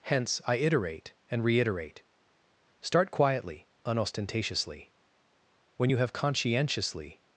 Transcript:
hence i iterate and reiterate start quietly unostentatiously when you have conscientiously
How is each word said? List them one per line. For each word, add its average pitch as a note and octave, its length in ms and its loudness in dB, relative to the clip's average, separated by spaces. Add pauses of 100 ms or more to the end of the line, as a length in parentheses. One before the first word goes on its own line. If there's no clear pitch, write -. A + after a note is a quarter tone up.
hence B2+ 460 0
i B2 80 4
iterate A#2+ 560 0 (180)
and A#2 140 0
reiterate A2+ 600 2 (760)
start F#3 300 2
quietly C3 580 0 (160)
unostentatiously G2+ 1080 -4 (840)
when B2+ 140 2
you C3 100 2
have B2 160 0
conscientiously B2 1080 -2 (160)